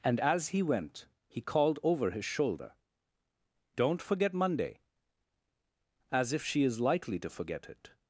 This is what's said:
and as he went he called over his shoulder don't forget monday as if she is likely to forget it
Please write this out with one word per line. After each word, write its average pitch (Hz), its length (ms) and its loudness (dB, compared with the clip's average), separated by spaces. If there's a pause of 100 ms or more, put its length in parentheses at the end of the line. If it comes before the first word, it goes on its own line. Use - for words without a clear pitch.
and 120 160 4
as 156 320 2
he 190 140 0
went 107 440 -2 (200)
he - 140 -8
called 151 420 2
over 143 300 2
his 101 140 -6
shoulder 82 480 -2 (1000)
don't 147 260 2
forget 190 320 0
monday 170 460 0 (1300)
as 127 200 0
if 147 120 -2
she 143 200 0
is 117 160 2
likely 123 400 0
to 82 100 -6
forget 80 380 -8
it - 240 -18 (180)